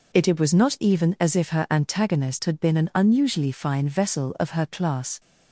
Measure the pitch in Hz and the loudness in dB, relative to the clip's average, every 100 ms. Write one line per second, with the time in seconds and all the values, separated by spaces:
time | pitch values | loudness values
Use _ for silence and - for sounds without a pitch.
0 | _ 190 175 160 151 175 262 - 208 185 | _ 0 2 2 4 4 2 2 0 2
1 | 165 185 170 180 160 160 156 156 143 - | 2 0 0 0 -2 -2 0 -2 -2 -2
2 | 214 156 131 131 - 156 165 160 160 190 | 0 0 -2 -4 -4 -2 0 0 0 2
3 | 202 247 277 170 139 131 147 139 143 147 | 2 4 2 0 -2 -2 -4 -2 -2 -2
4 | 196 156 131 - - 165 156 - 175 131 | -2 -4 -6 -4 -4 -4 -6 -4 -4 -4
5 | 127 - _ _ _ | -6 -12 _ _ _